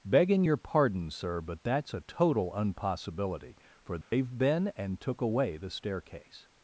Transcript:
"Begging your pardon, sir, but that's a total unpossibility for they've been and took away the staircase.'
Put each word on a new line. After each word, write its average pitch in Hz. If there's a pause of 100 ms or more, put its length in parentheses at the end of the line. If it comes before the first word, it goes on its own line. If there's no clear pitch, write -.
"Begging 180
your 156
pardon, 98
sir, 87
but 82
that's 135
a 95
total 120
unpossibility 95 (260)
for 87
they've 127
been 156
and 95
took -
away 113
the 92
staircase.' - (160)